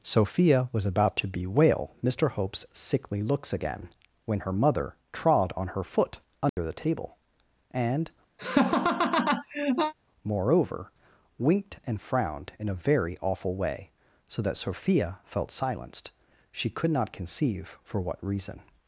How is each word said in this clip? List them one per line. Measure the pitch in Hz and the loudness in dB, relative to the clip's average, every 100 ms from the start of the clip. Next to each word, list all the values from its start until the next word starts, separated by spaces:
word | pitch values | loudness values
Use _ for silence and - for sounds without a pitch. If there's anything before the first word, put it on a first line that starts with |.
Sophia | - 113 101 - 180 131 127 | 4 4 4 4 6 6 4
was | 113 | 0
about | 98 92 104 | 0 4 2
to | - 98 | 2 -4
bewail | 95 92 110 156 - - - | -4 -2 4 6 4 -4 -4
Mister | 127 - 143 | -2 0 0
Hope's | - 98 - - | 0 -2 -4 -6
sickly | - - 135 - 101 | -4 0 0 -2 -4
looks | 107 139 - | -2 -2 -2
again, | 92 78 62 90 _ _ _ | -4 -4 -6 -12 _ _ _
when | - 104 | -4 -2
her | 95 | -2
mother | 95 139 113 69 - _ | 2 2 2 -4 -8 _
trod | - 165 135 95 | 0 4 4 2
on | - 95 | -2 -6
her | 98 | -6
foot | 90 - - - _ _ | -4 -2 -2 -4 _ _
under | 180 - | -4 -2
the | 82 | -6
table; | - 160 165 - _ _ _ _ _ _ | -4 -4 -4 -8 _ _ _ _ _ _
and, | 127 117 139 160 _ _ _ - 294 240 320 - 277 339 320 302 - - 294 285 254 311 - _ _ | -4 -2 -2 -4 _ _ _ 0 2 4 2 0 0 0 2 0 -2 -4 -4 0 2 0 -4 _ _
moreover, | 104 104 101 170 131 - - _ _ _ _ - | -4 0 4 4 2 -4 -12 _ _ _ _ 0
winked | 127 196 - - - | 2 2 0 -12 -6
and | 107 | -6
frowned | - 127 90 76 82 - | -2 0 0 -4 -10 -6
in | 110 | -4
a | 90 | -2
very | 139 147 85 87 | 0 2 0 -2
awful | 95 92 95 | -2 -2 -4
way, | 92 87 69 - _ _ _ _ | -2 -2 -4 -12 _ _ _ _
so | - | -4
that | 98 - | -2 -2
Sophia | - 92 - 180 85 95 | -4 -2 2 2 0 -6
felt | _ 101 73 | _ -4 -2
silenced, | - 131 87 62 - - _ _ _ _ | -2 -2 -4 -8 -10 -12 _ _ _ _
she | - 113 | -6 -4
could | - 165 | -2 0
not | 147 104 | 0 -2
conceive | - 87 - 143 92 87 - | -4 -2 0 0 -2 -8 -18
for | - - | -6 -4
what | 87 - | -2 -4
reason. | 98 101 - - - _ | -2 -4 -4 -10 -20 _